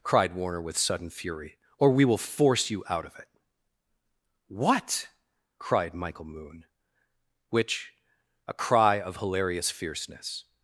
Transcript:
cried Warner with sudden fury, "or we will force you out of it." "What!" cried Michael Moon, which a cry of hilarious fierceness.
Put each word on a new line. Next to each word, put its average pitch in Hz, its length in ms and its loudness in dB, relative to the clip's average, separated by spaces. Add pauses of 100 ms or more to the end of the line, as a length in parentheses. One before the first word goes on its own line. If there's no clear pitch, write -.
cried 95 300 2
Warner 90 280 -6
with 82 160 -6
sudden 87 320 -2
fury, 80 480 -10 (200)
"or 139 140 6
we 135 140 6
will 117 120 4
force - 520 2
you 101 180 -4
out 82 180 -4
of - 120 -20
it." - 100 -20 (1200)
"What!" - 640 -2 (500)
cried 87 340 0
Michael 85 320 -8
Moon, 78 400 -16 (840)
which - 440 -2 (540)
a - 60 -8
cry 107 460 4
of 92 180 -8
hilarious 92 540 -2
fierceness. - 760 -10 (180)